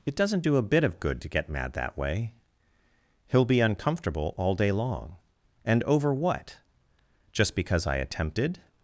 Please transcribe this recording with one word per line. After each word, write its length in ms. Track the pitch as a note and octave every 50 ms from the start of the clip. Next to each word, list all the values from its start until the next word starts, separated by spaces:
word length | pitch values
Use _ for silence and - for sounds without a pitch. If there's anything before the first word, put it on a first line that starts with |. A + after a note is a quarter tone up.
| _
It 100 | C#3+ C#3
doesn't 280 | - G3+ G#3 G#3+ F#3
do 140 | D#3+ D#3 C#3+
a 60 | C3+
bit 220 | A2+ G2 D#3 E3 D#3
of 160 | G#2+ D#2 -
good 200 | - D2+ C2 A#1+
to 80 | - -
get 200 | - D#2+ D2 -
mad 240 | D#2 C#2 B1+ C2 -
that 240 | - B1 B1 -
way. 340 | D2+ C#2+ C#2+ D#2+ G#2 A#2 A2 - _ _ _ _ _ _ _ _ _ _ _ _ _ _ _ _ _ _
He'll 180 | _ - B2+ B2+
be 140 | A#2 C3 B2
uncomfortable 760 | A#2 A2 G#2 - - D3+ D#3+ E3 - F2 D2 D#2 D2+ - -
all 180 | - F#2 F#2 G2
day 160 | F2 G#2 G2+
long, 460 | G2 G2+ A#2 B2+ - A#1+ - E2+ F2+ - _ _ _ _ _ _ _ _ _
and 180 | A#2 A2+ A#2 -
over 300 | - C#3+ D3+ C#3+ D3 C#3
what? 440 | C3 D#3+ F3+ C3+ - - - - - _ _ _ _ _ _ _ _ _ _ _ _ _ _
Just 240 | _ - G#2 - -
because 300 | G2 F2 - - E2+ -
I 120 | D#2 C#2
attempted 600 | C2+ C2+ - - - D#2+ D#2 - A2 B2+ E3 F3+ - _ _ _ _